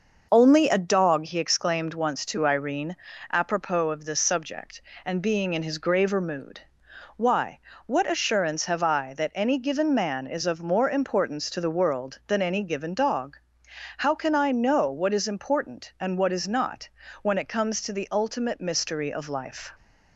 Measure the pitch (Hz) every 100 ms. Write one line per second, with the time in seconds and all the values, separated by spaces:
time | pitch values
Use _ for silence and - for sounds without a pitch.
0 | _ _ _ 226 254 302 320 202 175 190
1 | 185 156 156 170 160 - 180 165 160 165
2 | 156 139 - 160 151 143 143 143 151 180
3 | - - - 175 170 208 - 175 160 151
4 | 151 151 - 175 156 80 - - - -
5 | - 185 196 208 185 165 160 156 170 180
6 | 196 196 170 143 - - - _ _ -
7 | - - 240 196 110 - - - - 285
8 | 392 339 - 214 165 156 - 170 170 151
9 | 131 143 156 - 226 277 247 277 311 262
10 | 170 131 131 170 170 165 170 190 262 277
11 | 262 208 143 147 - 185 170 165 180 135
12 | 131 - - 202 180 190 190 143 160 190
13 | 277 160 135 - _ _ _ - - -
14 | 269 311 320 302 285 247 247 294 143 139
15 | 190 208 214 202 - 285 247 247 - _
16 | 190 185 190 185 185 247 233 - - _
17 | - - 208 196 147 233 220 214 - 202
18 | - 202 220 247 240 - 175 165 - 156
19 | 147 - 151 139 127 - - - _ _
20 | _